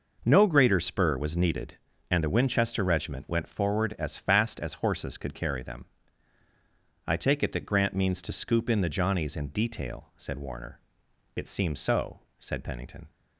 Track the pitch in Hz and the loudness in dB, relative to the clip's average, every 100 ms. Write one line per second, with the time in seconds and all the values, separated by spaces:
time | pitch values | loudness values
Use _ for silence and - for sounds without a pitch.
0 | _ _ 117 151 208 147 127 95 - - | _ _ 4 6 6 6 6 4 2 2
1 | 85 67 76 85 90 62 58 - _ _ | 2 2 0 2 2 0 -6 -14 _ _
2 | _ 90 78 101 131 - 117 - 92 82 | _ 0 2 2 2 2 0 0 2 2
3 | - 67 - 85 - - 101 104 110 107 | 0 -8 -2 -4 -4 -2 0 0 -2 -2
4 | 78 - - 101 113 - 80 - 110 92 | -6 -4 2 2 2 -4 -6 -2 -2 0
5 | 69 - - - 80 67 62 60 - _ | -4 -6 -8 -4 -4 -4 -6 -12 -14 _
6 | _ _ _ _ _ _ _ _ _ _ | _ _ _ _ _ _ _ _ _ _
7 | - 85 135 147 101 90 95 101 98 95 | -4 0 2 2 0 -2 0 2 2 2
8 | 92 92 - - - 117 117 110 87 85 | 0 0 -2 -4 0 0 2 0 0 0
9 | 92 92 76 78 71 85 117 - 64 55 | 0 0 -2 -4 -4 -2 -2 -2 -6 -8
10 | - _ - 71 69 58 57 - _ _ | -14 _ -8 -8 -8 -8 -12 -16 _ _
11 | _ _ _ - - - 87 76 - 117 | _ _ _ -8 -4 -2 0 0 0 0
12 | 52 - _ _ - 65 69 62 62 - | 0 -10 _ _ -6 -6 -4 -8 -8 -12
13 | 80 _ _ | -18 _ _